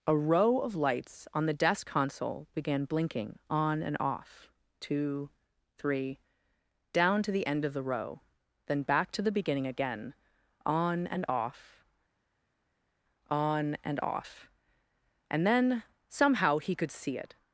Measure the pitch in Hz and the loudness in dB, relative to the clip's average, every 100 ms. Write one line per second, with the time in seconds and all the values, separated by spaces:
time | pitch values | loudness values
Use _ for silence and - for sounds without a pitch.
0 | - 151 151 165 226 254 247 190 143 127 | 4 2 4 4 6 4 0 0 0 0
1 | - - - 151 156 151 165 202 - 151 | -6 -18 -6 0 0 2 2 2 -2 0
2 | 139 - 120 - - - 147 139 139 156 | 0 -2 -6 -6 -8 -6 -2 -2 0 0
3 | 165 120 107 - _ 156 156 156 160 147 | 0 -2 -6 -10 _ 0 2 0 -2 -2
4 | 139 123 - - - _ _ _ - 143 | -2 -4 -10 -20 -20 _ _ _ -4 -2
5 | 147 143 143 _ _ _ _ _ 147 135 | -2 -4 -8 _ _ _ _ _ -2 -2
6 | 135 135 _ _ _ _ _ _ _ 170 | -2 -8 _ _ _ _ _ _ _ 2
7 | 175 208 208 196 - 147 147 139 131 123 | 4 4 0 0 0 0 0 -2 -2 -2
8 | 90 - _ _ _ _ - 143 135 143 | -4 -10 _ _ _ _ -4 -2 2 2
9 | 180 - 208 202 165 139 131 131 135 107 | 2 -2 -2 0 0 -2 -2 -4 -4 -4
10 | 110 - _ _ _ _ - 160 175 175 | -8 -14 _ _ _ _ 0 0 2 0
11 | 175 185 - 127 113 - - - _ _ | -2 -4 -2 -2 -2 -8 -20 -20 _ _
12 | _ _ _ _ _ _ _ _ _ _ | _ _ _ _ _ _ _ _ _ _
13 | _ _ _ 147 151 151 151 147 - 143 | _ _ _ 0 2 0 -2 -4 -4 -4
14 | - - - - - _ _ _ _ _ | -2 -4 -8 -20 -20 _ _ _ _ _
15 | _ _ _ 151 185 247 254 240 - _ | _ _ _ 0 4 4 2 0 -6 _
16 | _ - 285 233 170 151 - 175 156 - | _ 2 4 4 2 2 0 -2 -4 -4
17 | - 123 - - _ | -6 -6 -10 -18 _